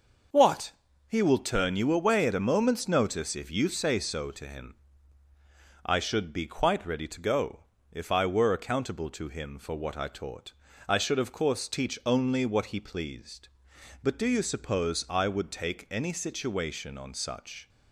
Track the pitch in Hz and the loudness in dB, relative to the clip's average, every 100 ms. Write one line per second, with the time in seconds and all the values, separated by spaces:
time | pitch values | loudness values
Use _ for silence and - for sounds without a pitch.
0 | _ _ _ 285 262 - - _ _ _ | _ _ _ 8 8 6 -8 _ _ _
1 | _ 226 185 131 - 107 92 92 127 170 | _ 2 6 4 4 2 2 2 2 4
2 | 185 226 139 95 101 175 240 240 - 160 | 4 4 2 2 2 4 4 2 2 2
3 | 101 87 76 73 69 87 170 - 160 113 | 2 -2 -4 -6 -4 0 0 0 0 0
4 | - 80 71 - 71 69 62 - - - | -2 -4 -6 -8 -12 -12 -14 -20 -20 -20
5 | - - _ _ _ - - - - 90 | -20 -20 _ _ _ -20 -20 -10 0 0
6 | - 113 87 82 78 - 160 202 90 78 | 2 -2 -2 -6 -6 2 2 2 -4 -6
7 | 78 - 92 135 85 - _ _ _ - | -6 -4 0 0 -2 -8 _ _ _ -12
8 | - 92 95 98 117 92 - 127 127 82 | 0 2 4 4 4 2 -2 -4 -4 -6
9 | 78 - 78 78 71 71 - 78 78 71 | -8 -6 -8 -8 -10 -10 -8 -6 -6 -4
10 | 71 - 69 58 - _ _ - - 101 | -8 -8 -10 -12 -18 _ _ -18 0 0
11 | - 135 117 - 156 120 - - 131 - | 2 0 0 0 0 0 -4 -4 -4 -2
12 | 120 127 131 131 127 104 - 101 - 90 | 2 4 4 2 2 2 0 -8 -6 -6
13 | 76 64 - - - _ - - - - | -6 -8 -16 -20 -20 _ -20 -20 -20 -4
14 | 131 - 240 247 - 143 - 98 85 82 | -4 0 2 2 0 -6 0 0 2 0
15 | - 92 98 98 85 - 85 90 - 104 | 0 0 2 0 -4 -4 -4 -4 -6 -4
16 | 165 165 165 - 135 95 80 - 71 67 | -4 -4 -6 -4 -4 -2 -4 -6 -10 -10
17 | 67 65 - 64 - - - _ _ | -10 -8 -8 -8 -12 -18 -18 _ _